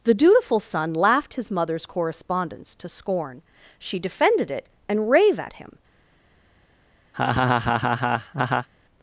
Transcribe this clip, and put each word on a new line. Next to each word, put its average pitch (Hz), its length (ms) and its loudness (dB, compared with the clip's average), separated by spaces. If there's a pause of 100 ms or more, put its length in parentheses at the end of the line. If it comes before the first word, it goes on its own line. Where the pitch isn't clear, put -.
The 226 120 4
dutiful 311 440 4
son 165 340 -4
laughed 208 420 2
his 240 160 -8
mother's 165 340 -4
correspondence 170 880 -6
to - 140 -14
scorn. 156 540 -6 (340)
She - 220 -6
defended 277 500 0
it, 135 180 -6 (220)
and 214 200 -2
rave 320 300 4
at - 140 -10
him. - 240 -20 (3250)